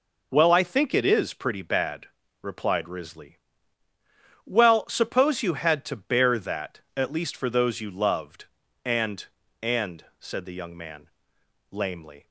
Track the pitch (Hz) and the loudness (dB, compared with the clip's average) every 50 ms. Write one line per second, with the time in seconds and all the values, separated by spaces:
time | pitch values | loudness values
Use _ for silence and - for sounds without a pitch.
0 | _ _ _ _ _ _ 131 143 160 175 170 180 185 - - 269 302 - - 139 | _ _ _ _ _ _ 4 4 6 6 6 4 4 2 0 0 0 2 0 2
1 | 113 127 202 247 120 - - _ - 131 104 98 90 _ 104 92 85 78 73 71 | 4 4 2 2 2 -4 -8 _ -4 -4 -4 -4 -4 _ 0 0 0 -2 -6 -10
2 | - - _ _ _ _ _ _ - 98 92 - - 104 92 85 78 82 90 90 | -16 -20 _ _ _ _ _ _ -12 -12 -10 -4 0 0 0 0 -2 -6 -10 -10
3 | 82 78 - 80 76 67 _ _ _ _ _ _ _ _ _ _ _ _ _ _ | -10 -10 -14 -18 -18 -20 _ _ _ _ _ _ _ _ _ _ _ _ _ _
4 | _ _ _ _ _ _ _ _ _ - 180 214 233 233 226 220 - - - - | _ _ _ _ _ _ _ _ _ 2 4 6 8 8 6 4 2 -4 -2 -2
5 | 226 233 - 254 269 302 269 - - 190 151 123 143 170 156 143 _ - 127 107 | -2 2 4 4 4 4 2 0 -2 -2 -2 0 0 0 0 0 _ -8 -10 -10
6 | - _ 127 123 127 123 123 110 90 92 82 78 76 - _ - _ _ _ 135 | -4 _ 2 4 4 4 2 0 -2 -4 -6 -6 -6 -10 _ -20 _ _ _ -4
7 | 135 123 147 160 175 151 - - 131 123 113 123 123 123 113 - 110 104 92 92 | -4 -2 -4 -6 -6 -6 -6 -6 -6 0 2 2 2 2 0 -4 -8 -10 -2 0
8 | 107 101 90 82 78 73 - - - _ _ _ _ _ _ _ _ 123 117 117 | 2 2 2 0 -4 -10 -18 -20 -20 _ _ _ _ _ _ _ _ -2 -2 -2
9 | 113 104 101 95 - _ _ _ _ _ _ _ - 117 123 120 107 92 85 80 | -2 -2 -4 -10 -12 _ _ _ _ _ _ _ -4 -2 -2 -2 -2 -4 -8 -14
10 | - _ _ _ - - - 98 90 92 90 90 87 85 85 85 85 80 78 73 | -18 _ _ _ -14 -8 -8 -8 -8 -8 -10 -10 -10 -10 -10 -12 -12 -12 -14 -16
11 | 73 _ _ _ _ _ _ _ _ _ _ _ _ _ 98 101 101 95 90 85 | -18 _ _ _ _ _ _ _ _ _ _ _ _ _ -6 -4 -4 -4 -4 -8
12 | 78 76 73 71 _ _ | -12 -16 -18 -20 _ _